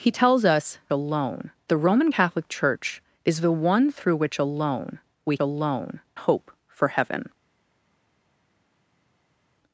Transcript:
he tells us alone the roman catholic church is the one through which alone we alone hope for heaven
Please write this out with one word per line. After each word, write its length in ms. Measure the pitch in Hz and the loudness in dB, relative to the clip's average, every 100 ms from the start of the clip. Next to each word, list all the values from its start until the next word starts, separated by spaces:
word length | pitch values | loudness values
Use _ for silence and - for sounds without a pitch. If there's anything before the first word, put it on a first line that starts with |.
he 80 | - | 2
tells 340 | - 247 254 | 2 2 4
us 360 | 208 151 - - _ | 4 2 0 -18 _
alone 600 | 143 147 151 131 - - _ - | -2 0 -2 -4 -6 -14 _ -2
the 80 | 160 | 2
roman 360 | 170 226 320 | 4 4 2
catholic 400 | - 175 170 - | 2 0 -2 -8
church 520 | - 143 117 - - _ _ | -2 -2 0 -8 -12 _ _
is 160 | - 160 | -2 0
the 100 | 170 | 0
one 400 | 165 165 208 285 | 2 2 2 2
through 280 | - 185 156 | 0 -2 0
which 200 | 151 - | -2 -2
alone 600 | 143 147 151 123 - - _ _ | -4 -2 -2 -4 -8 -14 _ _
we 140 | - 147 | -4 -2
alone 600 | 143 147 151 127 - - _ | -2 -2 -2 -2 -6 -14 _
hope 380 | - - 139 - _ _ | -4 0 0 -2 _ _
for 220 | - 139 | -2 -2
heaven 400 | - 127 - - _ _ _ _ _ _ _ _ _ _ _ _ _ _ _ _ _ _ _ _ _ _ _ _ | 0 -2 -4 -10 _ _ _ _ _ _ _ _ _ _ _ _ _ _ _ _ _ _ _ _ _ _ _ _